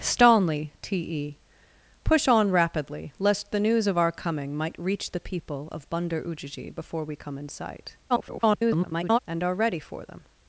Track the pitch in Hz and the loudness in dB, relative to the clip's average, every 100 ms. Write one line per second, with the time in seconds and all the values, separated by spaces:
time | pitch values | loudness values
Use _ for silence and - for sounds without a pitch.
0 | - - 240 226 180 151 151 _ - 185 | -4 6 8 8 4 0 -6 _ -6 -4
1 | - 156 147 143 _ _ _ _ _ _ | -2 -4 -6 -10 _ _ _ _ _ _
2 | - 311 - 226 202 185 170 165 139 147 | 2 4 6 4 6 4 4 0 -4 -8
3 | 156 - 196 202 - 208 214 226 202 175 | -10 0 2 2 -2 0 2 4 2 2
4 | 170 - 175 156 139 147 156 - 175 196 | 2 0 -4 -2 -4 -4 -4 -4 -4 -2
5 | - 180 - 180 - 143 151 165 - 170 | -4 -6 -6 -8 -6 -8 -6 -10 -6 -4
6 | 175 160 - 160 139 - - 151 - 160 | -2 -4 -4 -8 -10 -10 -10 -10 -8 -6
7 | 156 147 - 139 143 - - - - - | -6 -8 -8 -8 -10 -10 -10 -10 -16 -20
8 | _ 247 - - 220 208 233 185 180 165 | _ -2 -2 0 0 2 2 2 0 -2
9 | 175 240 - 165 180 185 226 170 - - | 2 0 0 -2 -2 0 0 -2 -8 -12
10 | - 170 - _ | -12 -16 -20 _